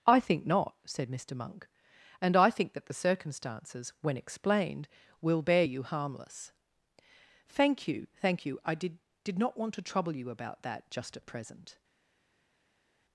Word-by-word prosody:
"I 240 +2 +11
think 185 -12 0
not," 190 +4 +3
said 135 -5 -5
Mister 130 +1 -7
Monk, 115 -2 -10 0.5
"and 180 0 +3
I 185 +2 +11
think 205 -6 -1
that 140 - -10
the 145 -4 -7
circumstances, 135 -7 -2
when 150 -4 0
explained, 195 +2 0 0.3
will 165 -1 +3
bear 175 +2 +7
you 135 -5 0
harmless." 145 +1 -6 0.9
"Thank 280 -2 +3
you; - - -3
thank 180 -5 0
you. 135 -2 -4
I 165 - +1
did 170 +1 -6 0.3
did 200 -3 -4
not 240 +1 +1
want 225 -1 -3
to 210 - -7
trouble 180 -3 -1
you 125 -1 -7
about 115 - -10
that - - -8
just - - -8
at - - -25
present." - - -13
165 Hz, 160 wpm, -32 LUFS, 135-195 Hz, 0.9 s, I